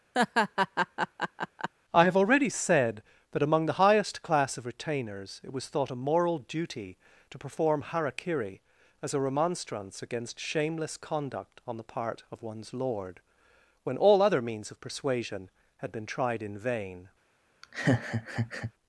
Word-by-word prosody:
I 170 -1 +10
have 185 +2 +4
already 270 +8 +6
said 120 - +3 0.3
that 155 - -2
among 160 +2 +4
the 150 +4 -2
highest 205 +1 +5
class 145 -5 +2
of - - -11
retainers 115 -7 -6
it - - -13
was 130 -3 -6
thought 140 -3 -2
a 135 - -7
moral 165 +6 +2
duty 120 - -7 0.3
to - - -14
perform 150 +2 0
harakiri 150 - -3 0.4
as - - -4
a - - +2
remonstrance 135 - -2
against 120 -2 -7
shameless 155 0 -2
conduct 135 - -6
on 120 -2 -7
the 115 - -11
part 110 0 -6
of 115 +1 -14
one's 110 -1 -11
lord, 115 -8 -5 0.6
when 130 - -3
all 200 +3 +8
other 200 - +5
means 110 -3 -7
of - - -18
persuasion 115 -9 -4 0.3
had - - -9
been 110 -2 -9
tried 120 -1 -2
in 105 -1 -8
vain. 100 -5 -5
130 Hz, 135 wpm, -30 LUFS, 110-160 Hz, 0.6 s, I